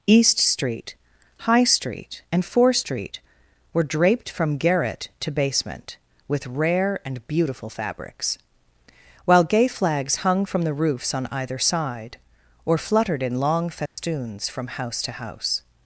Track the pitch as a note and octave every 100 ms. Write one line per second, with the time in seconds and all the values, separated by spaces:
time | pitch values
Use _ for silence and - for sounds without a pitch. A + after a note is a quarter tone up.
0 | - A3+ A3+ - - - C3 A2+ - -
1 | _ _ _ _ - A#3 B3 - B2 -
2 | - - _ F3 F3+ A#3+ B3+ B3 - B2+
3 | G2 - _ _ _ _ _ E3 D#3 D#3
4 | F3+ A#3+ - - D#3 C#3+ E3 F3+ A#2+ -
5 | - _ - D3 C#3 - G2+ C#2 - -
6 | _ _ - C#3+ C3 B2+ D#3+ F3+ G3 G3
7 | C3+ B2+ - D3+ D#3 B2+ A2 - G#2 -
8 | - - - - _ _ _ _ _ _
9 | _ - - F3+ E3+ G#3+ B3 - F3+ D3
10 | C#3 - F#3+ F#3 G3 F#3 E3 C#3+ D#3+ B2+
11 | - C3+ B2+ C3+ B2+ B2+ - F3 D3 A#2+
12 | A2 - _ _ _ _ - D#3+ - G#3+
13 | A3 C#3+ B2+ B2 C#3 E3 E3+ - D3+ -
14 | E3+ D#3 A#2 G2+ - - B2 - B2 -
15 | - A#2+ A#2 - - - _ _